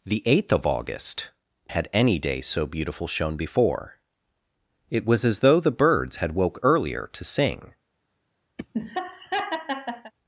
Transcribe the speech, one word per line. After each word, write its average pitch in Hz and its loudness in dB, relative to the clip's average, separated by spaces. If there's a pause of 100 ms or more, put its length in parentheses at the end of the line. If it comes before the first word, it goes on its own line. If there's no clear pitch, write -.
The 104 -2
eighth 143 2
of 82 2
August! 62 -2 (360)
Had - -4
any 107 4
day 69 -2
so - -2
beautiful 78 -6
shone 80 -2
before? 80 0 (920)
It 113 -2
was 113 4
as 113 2
though 139 8
the 156 2
birds 117 0
had 80 -4
woke 92 0
earlier 110 0
to - -8
sing. - -2 (2500)